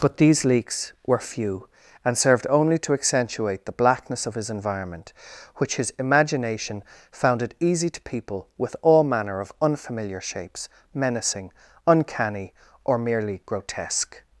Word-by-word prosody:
But 145 - +2
these 155 -1 +7
leaks 125 -4 +1
were - - +3
few 100 -5 -6 0.4
and 125 -1 +1
served 125 -4 +5
only 155 +3 +4
to 150 - -1
accentuate 110 -8 0
the - - -8
blackness 125 0 +1
of 115 - -6
his 110 -2 -6
environment, 95 -5 -6 0.4
which - - -1
his - - -2
imagination 130 -7 +1 0.3
found 120 -1 +2
it 120 - -6
easy 170 0 +1
to - - -11
people 105 -6 -8
with 125 - -4
all 160 -1 +8
manner 110 -8 -2
of 100 - -9
unfamiliar 120 -10 -2
shapes, 95 - -8 0.2
menacing, 115 -8 -2 0.3
uncanny, 115 - +2 0.3
or - - +2
merely 110 -5 -2
grotesque. - - -4
120 Hz, 140 wpm, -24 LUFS, 105-140 Hz, 0.4 s, all